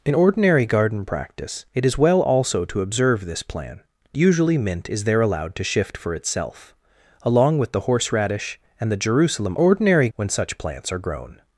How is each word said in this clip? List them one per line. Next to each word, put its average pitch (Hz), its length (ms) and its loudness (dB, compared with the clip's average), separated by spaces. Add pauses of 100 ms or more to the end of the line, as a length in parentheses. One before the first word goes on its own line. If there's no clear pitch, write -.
In 147 120 0
ordinary 175 520 4
garden 107 400 0
practice - 600 -10 (100)
it 127 100 -2
is 127 120 2
well 175 240 4
also 131 440 0
to - 160 -4
observe 110 440 0
this 85 180 -8
plan, 64 380 -12 (340)
usually 165 420 4
mint 92 320 -2
is 101 140 -4
there 110 180 2
allowed 87 340 -2
to 95 80 -6
shift - 320 -2
for 85 200 -6
itself, - 580 -8 (480)
along 131 380 4
with 120 140 -2
the 98 80 0
horseradish 107 760 -2 (200)
and 113 120 -2
the 101 60 0
Jerusalem 110 580 0
ordinary 180 600 4
when 104 120 -4
such - 300 -4
plants 71 340 -8
are 92 60 -4
grown. 73 400 -8 (200)